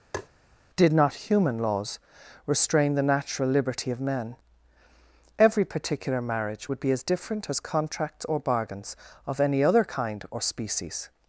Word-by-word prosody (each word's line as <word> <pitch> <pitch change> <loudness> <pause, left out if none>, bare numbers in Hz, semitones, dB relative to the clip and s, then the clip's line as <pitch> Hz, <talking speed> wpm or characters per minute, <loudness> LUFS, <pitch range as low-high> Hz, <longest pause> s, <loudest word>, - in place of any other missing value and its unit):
Did 175 -4 +6
not 150 -3 +5
human 185 - +1
laws 105 -2 -2 0.5
restrain 145 0 +3
the 140 - +1
natural 140 -1 0
liberty 130 -2 0
of 125 +1 -5
men, 130 -3 -4 1.0
every 220 -2 +6
particular 145 -5 -3
marriage 115 +1 -4
would 135 -2 -4
be 135 - 0
as 130 -2 -1
different 200 +2 -3
as 140 - 0
contracts 155 0 -4
or 155 - -1
bargains 110 -7 -3 0.3
of 140 0 -5
any 140 -1 +3
other 230 +8 +6
kind 105 - -5
or - - -7
species. - - -3
140 Hz, 145 wpm, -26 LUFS, 120-155 Hz, 1.0 s, Did